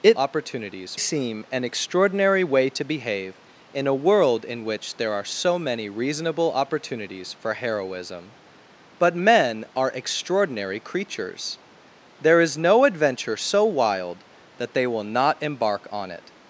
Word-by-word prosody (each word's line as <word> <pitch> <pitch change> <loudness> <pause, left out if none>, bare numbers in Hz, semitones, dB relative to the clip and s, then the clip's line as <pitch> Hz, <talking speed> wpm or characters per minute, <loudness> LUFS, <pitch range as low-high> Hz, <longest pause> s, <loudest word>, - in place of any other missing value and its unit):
It 220 +3 +8
opportunities 120 - -5
seem 120 -9 -2
an 130 -1 -2
extraordinary 195 +7 +2
way 135 -5 +3
to 150 +3 -4
behave 110 -11 -5 0.3
in 140 0 -2
a 135 - +3
world 140 - +4
in 120 -1 -8
which 110 -1 -6
there 110 -2 -2
are 100 0 -4
so 175 - 0
many 120 -9 -4
reasonable 155 +9 -2
opportunities 120 -9 -5
for 110 -1 -5
heroism, 95 -6 -7 0.6
but 175 0 +4
men 175 - +4
are 130 0 +1
extraordinary 125 - -1
creatures. 180 - -6 0.6
There 165 +1 +7
is 160 -2 +2
no 205 - +6
adventure 150 - +1
so 205 - +3
wild 95 - 0 0.3
that 120 - -7
they 125 - +2
will 110 -3 -3
not 115 +7 +1
embark 115 -9 -2
on 100 -3 -7
it. 85 - -16
130 Hz, 140 wpm, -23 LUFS, 110-165 Hz, 0.6 s, It